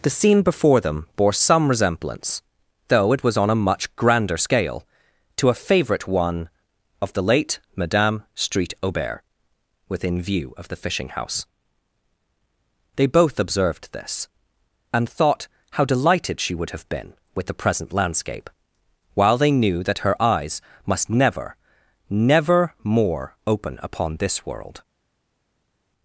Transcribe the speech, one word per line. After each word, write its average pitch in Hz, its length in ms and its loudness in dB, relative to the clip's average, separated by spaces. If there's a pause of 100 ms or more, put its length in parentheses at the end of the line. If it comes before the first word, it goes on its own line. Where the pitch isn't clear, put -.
The 143 60 2
scene 208 320 4
before 151 400 4
them 76 240 -4 (100)
bore 104 180 2
some 165 340 2
resemblance, 90 760 -2 (460)
though 110 260 4
it 139 100 -2
was 113 140 2
on 104 140 2
a 110 100 2
much 95 340 -2
grander 113 420 2
scale, 80 500 -2 (500)
to 131 120 4
a 117 60 2
favourite 135 520 0
one 87 420 0 (520)
of 101 120 -4
the 98 80 -2
late 113 380 0 (160)
Madame 104 480 0 (100)
Street - 480 -4
Aubert, 80 400 -4 (680)
within 90 320 -4
view 85 360 -4
of - 120 -16
the 92 60 -8
fishing - 340 -8
house. - 360 -8 (1500)
They 139 100 2
both 156 340 2
observed 92 540 -2
this, - 340 -12 (640)
and 117 160 0
thought - 400 0 (240)
how 143 140 0
delighted 135 540 0
she - 160 -4
would 82 160 -6
have - 180 -12
been 64 240 -8 (220)
with 92 100 -4
the - 80 -8
present - 400 -4
landscape, 85 560 -4 (640)
while 104 240 4
they 147 140 2
knew 101 320 2
that - 160 -2
her 98 220 0
eyes 90 400 -2 (240)
must 95 260 -2
never, 110 440 0 (540)
never 156 640 2 (100)
more 98 520 0 (100)
open 104 380 -2
upon 80 340 -4
this - 300 -4
world. 55 340 -12 (1200)